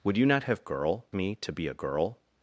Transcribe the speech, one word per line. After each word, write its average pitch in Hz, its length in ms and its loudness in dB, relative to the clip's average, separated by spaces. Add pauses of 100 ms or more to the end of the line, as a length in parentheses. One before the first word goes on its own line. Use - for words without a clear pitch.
Would 101 140 2
you 123 80 6
not 139 180 4
have 117 200 -2
girl 80 500 -2
me 98 300 -2
to - 100 -6
be 80 140 -4
a 69 80 -4
girl?" 78 440 -2 (240)